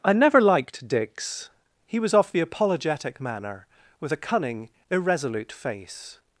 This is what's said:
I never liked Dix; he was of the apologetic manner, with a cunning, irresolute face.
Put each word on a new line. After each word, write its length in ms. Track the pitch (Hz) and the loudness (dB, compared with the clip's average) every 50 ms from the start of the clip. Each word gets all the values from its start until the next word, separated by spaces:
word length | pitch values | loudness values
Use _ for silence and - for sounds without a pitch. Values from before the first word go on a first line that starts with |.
| - | 2
I 100 | 190 202 | 2 4
never 280 | 220 277 302 294 262 | 6 4 6 6 6
liked 460 | 226 202 185 147 131 - - - 131 | 6 6 4 4 0 -4 -14 -16 -6
Dix; 640 | 110 135 117 110 - _ - - - - - - - _ _ _ _ _ _ _ | -2 0 0 0 -2 _ -12 -12 -10 -10 -12 -14 -18 _ _ _ _ _ _ _
he 140 | _ - 233 | _ -4 -2
was 140 | 220 202 - | 0 4 6
of 180 | 208 196 - | 4 4 4
the 80 | - 180 | 0 -2
apologetic 800 | 165 160 - - 214 196 185 160 - 160 151 - - 135 - - | -2 -2 0 0 0 0 0 0 -2 -4 -4 -4 -6 -10 -10 -8
manner, 460 | 131 123 113 104 101 101 101 95 - _ _ _ _ _ _ _ | -8 -8 -6 -6 -8 -8 -10 -10 -14 _ _ _ _ _ _ _
with 120 | 160 139 | -6 -6
a 60 | 151 | -6
cunning, 520 | - - - 233 220 151 123 117 110 110 - _ _ _ _ | -6 -4 -2 -2 -2 -2 -2 -6 -8 -10 -14 _ _ _ _
irresolute 640 | 180 185 180 185 180 156 139 123 113 107 110 - | -4 -2 0 0 0 0 -2 -4 -4 -6 -8 -10
face. 680 | - - - 131 107 98 92 - - - - - - _ _ _ _ _ | -16 -10 -10 -10 -10 -10 -14 -18 -18 -18 -18 -18 -20 _ _ _ _ _